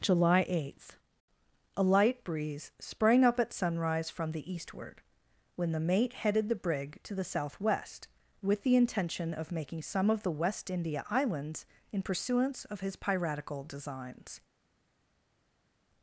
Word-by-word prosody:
July 180 -1 +6
eighth. 160 -6 -5 0.8
A 195 - +3
light 205 +6 +5
breeze 155 -3 -5
sprang 230 +4 +5
up 245 0 +5
at 235 - +1
sunrise 165 -2 -1
from 160 -1 -4
the 160 +3 -7
eastward, 170 -2 -10 0.5
when 175 -2 -1
the 160 - -1
mate 190 +10 +2
headed 215 -2 +1
the 235 - +2
brig 150 -7 -3
to 205 - -8
the 190 -1 -2
southwest, 190 +8 -2 0.3
with 200 +1 +1
the 250 -1 +6
intention 175 -8 +1
of 160 +2 -7
making 160 0 -5
some 195 +5 +1
of 220 -1 +1
the 180 - 0
West 175 +6 -2
India 170 -4 -3
islands 170 - -1 0.3
in 200 -2 -1
pursuance 250 +8 0
of 210 -2 -8
his 195 0 -4
piratical 150 -7 -2
designs. 140 -3 -10
180 Hz, 140 wpm, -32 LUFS, 160-210 Hz, 0.8 s, July